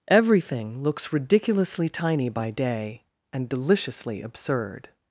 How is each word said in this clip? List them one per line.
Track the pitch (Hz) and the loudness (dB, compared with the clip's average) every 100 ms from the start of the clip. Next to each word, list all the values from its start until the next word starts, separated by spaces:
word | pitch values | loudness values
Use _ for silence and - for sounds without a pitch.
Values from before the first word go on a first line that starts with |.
| - | 6
Everything | 202 226 208 - 127 110 120 | 4 6 4 4 -6 -6 -2
looks | 147 147 - | -2 -2 -2
ridiculously | 151 131 208 233 196 185 - 165 | -2 4 4 4 0 0 0 -2
tiny | - 165 156 123 | 0 0 0 0
by | 113 113 | -2 -4
day, | 107 127 113 107 117 _ _ _ | -2 -2 -2 -6 -10 _ _ _
and | 135 123 | -8 -4
deliciously | 127 135 196 - - 120 104 | -2 2 2 0 -8 -8 -8
absurd. | 120 - - 131 101 98 - _ _ | -10 -10 -4 -4 -4 -10 -18 _ _